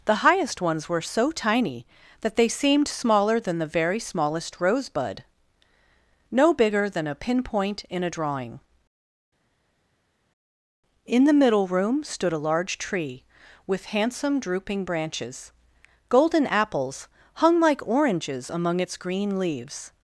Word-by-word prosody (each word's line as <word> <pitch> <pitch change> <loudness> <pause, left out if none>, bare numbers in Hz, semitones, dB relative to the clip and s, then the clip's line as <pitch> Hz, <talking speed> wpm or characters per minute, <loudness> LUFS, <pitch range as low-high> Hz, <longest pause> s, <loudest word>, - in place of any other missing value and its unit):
The 215 - +4
highest 305 - +3
ones 160 -3 -2
were 170 -1 -1
so 230 - 0
tiny 210 - -1 0.4
that 220 -1 -3
they 235 -1 +5
seemed 285 +5 +3
smaller 220 -2 +2
than 180 -7 -4
the 160 - -3
very 170 +6 0
smallest 160 -6 -4
rosebud, 245 +10 -2 1.1
no 300 +7 +6
bigger 210 -6 +2
than 170 -5 -4
a 145 -1 -5
pinpoint 210 - -2
in 180 0 -5
a 175 - -1
drawing. 145 -8 -6 2.4
In 245 +3 +4
the 305 - +6
middle 235 -9 +5
room 200 +11 0
stood 180 - -3
a 155 -1 -4
large 165 +4 -1
tree, 145 -10 -6 0.4
with 190 -1 -3
handsome 245 +7 -1
drooping 190 -1 -4
branches; 155 - -6 0.6
golden 305 +4 +5
apples, 155 - -1 0.3
hung 330 +2 +5
like 315 -5 +4
oranges 175 - -1
among 170 +1 -2
its 180 0 -3
green 195 +2 -3
leaves. 145 -8 -6
195 Hz, 130 wpm, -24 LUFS, 165-245 Hz, 2.4 s, no